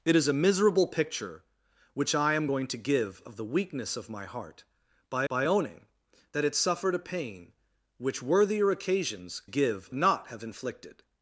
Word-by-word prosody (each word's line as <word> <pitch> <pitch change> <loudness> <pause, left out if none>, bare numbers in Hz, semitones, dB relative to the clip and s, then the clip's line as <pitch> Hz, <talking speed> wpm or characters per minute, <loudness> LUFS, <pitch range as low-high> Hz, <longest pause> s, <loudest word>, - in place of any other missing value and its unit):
It 165 0 +5
is 160 -3 +6
a 145 - +4
miserable 190 +4 +5
picture 160 -2 -4 0.5
which 145 +4 +1
I 150 +1 +4
am 155 0 +1
going 135 -2 -1
to 125 - -3
give 110 -7 -1
of 120 - -15
the 110 - -8
weakness 150 - -2
of - - -10
my 100 -3 -10
heart, - - -12 0.5
by - - 0
by - - 0
owning, - - 0 0.5
that 150 0 -1
it 145 0 +1
suffered 180 +2 +2
a - - +1
pain, 130 - -8 0.5
which 135 +2 -3
worthier 200 +7 +4
occasions 155 - -2
give 105 -9 -1
not 190 +8 +3
have 115 -2 -12
inflicted. 110 -3 -10
145 Hz, 170 wpm, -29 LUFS, 115-180 Hz, 0.5 s, is